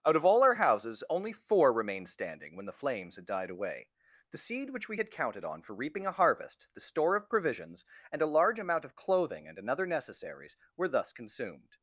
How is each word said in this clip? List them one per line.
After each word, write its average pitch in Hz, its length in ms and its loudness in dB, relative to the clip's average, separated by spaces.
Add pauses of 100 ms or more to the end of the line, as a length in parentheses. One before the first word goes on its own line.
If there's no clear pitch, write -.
Out 156 120 4
of 156 100 2
all 208 160 8
our 262 140 6
houses 113 560 2
only 190 200 -2
four 175 400 4
remained 101 380 -2
standing 78 460 -8
when 95 100 -12
the 98 140 -12
flames 101 380 -6
had 92 80 -18
died 95 260 -4
away. 87 380 -6 (420)
The 151 80 -8
seed 269 320 -6
which 254 180 -10
we 214 80 -6
had 208 160 -4
counted 107 320 -4
on 80 180 -6
for 104 140 -14
reaping 151 320 -6
a 185 60 -2
harvest, - 600 2
the - 80 -18
store 170 360 0
of 208 120 -6
provisions, 95 560 -2 (280)
and 151 100 -2
a 151 140 2
large 214 240 4
amount 165 240 -2
of 135 100 -16
clothing 156 540 0
and 82 100 -14
another 139 280 -2
necessaries, 92 680 -6 (220)
were 175 120 0
thus 120 220 0
consumed. 107 720 -12